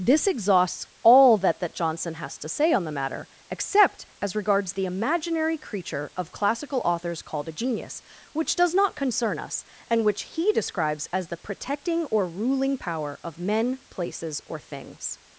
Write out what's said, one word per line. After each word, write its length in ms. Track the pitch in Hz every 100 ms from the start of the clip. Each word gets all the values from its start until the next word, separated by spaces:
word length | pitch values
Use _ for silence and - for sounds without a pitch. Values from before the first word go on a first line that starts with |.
This 220 | 190 294
exhausts 600 | - 285 185 185 180 - - _
all 340 | 220 262 262 214
that 220 | 180 -
that 160 | 170
Johnson 400 | - 165 160 175
has 240 | 160 147 -
to 100 | 156
say 240 | - 320
on 120 | 220
the 60 | 165
matter, 380 | 147 135 131 - - -
except 560 | 180 - 403 392 - - -
as 120 | 202
regards 380 | 214 202 196 196
the 140 | - 185
imaginary 720 | 185 233 330 339 330 311 320
creature 520 | - 202 - 143 143 -
of 160 | 165
classical 480 | - 208 226 285 277 -
authors 360 | 170 175 165
called 280 | - 151 147
a 40 |
Genius, 480 | 156 254 208 113 - - - -
which 240 | 302 320 -
does 180 | 349
not 220 | 359 403 -
concern 420 | 277 - 226 151
us, 240 | 131 - - - -
and 160 | 226 214
which 160 | 202
he 320 | - - 370
describes 520 | 294 - - 156 151 -
as 160 | 185 170
the 80 | 165
protecting 720 | - 190 - 294 - 339 311
or 240 | 214 180
ruling 480 | 170 240 269 269 269
power 420 | - 165 147 143
of 160 | 175 160
men, 420 | 180 214 247 262 -
places, 500 | - 175 - 160 147 -
or 120 | 156
things. 600 | - 139 143 156 - - _